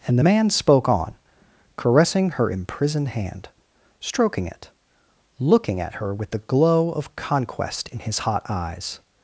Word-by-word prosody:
And 125 - +3
the 125 - +4
man 210 +6 +5
spoke 150 - +4
on, - - 0 0.6
caressing 170 +9 +4
her 120 -7 0
imprisoned 145 +10 -3
hand, 110 -6 -7 0.5
stroking 210 - -1
it, - - -14 0.7
looking 130 - +3
at 85 +3 -7
her 100 -2 -5
with 110 +1 -8
the 110 - -4
glow 165 +9 +3
of 150 -4 -7
conquest 140 -5 -4
in 115 - -11
his 110 -3 -3
hot 110 -3 -2
eyes. 90 -3 -6
125 Hz, 150 wpm, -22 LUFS, 105-165 Hz, 0.7 s, man